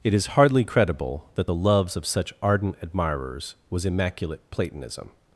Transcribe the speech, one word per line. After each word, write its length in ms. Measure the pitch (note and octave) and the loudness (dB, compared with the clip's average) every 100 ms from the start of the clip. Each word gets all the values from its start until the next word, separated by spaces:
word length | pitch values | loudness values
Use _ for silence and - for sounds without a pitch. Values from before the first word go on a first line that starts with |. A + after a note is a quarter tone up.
It 120 | A#2 | 2
is 120 | G2+ - | 2 2
hardly 380 | - C#3+ C3 | 4 6 6
credible 640 | A2 B2+ F2+ C#2+ C2 C#2+ - | 2 2 2 0 -6 -8 -8
that 160 | - F2 | -4 -2
the 80 | |
loves 420 | E2+ G2+ G2+ F2+ - | 2 4 4 2 -4
of 80 | |
such 280 | D#2+ G2+ F2 - | -4 -4 -4 -4
ardent 340 | G2+ G2+ G2+ - | 0 0 0 -6
admirers 720 | E2+ F#2 E2 D2 C2 C2 - - _ | -6 -4 -2 -4 -6 -10 -14 -18 _
was 140 | F2+ | -4
immaculate 640 | F#2 F2+ F2+ - E2 D2+ _ | -2 0 -2 -4 -8 -8 _
Platonism. 600 | - F2 D2+ A#1+ - - _ _ | -6 -6 -6 -12 -14 -16 _ _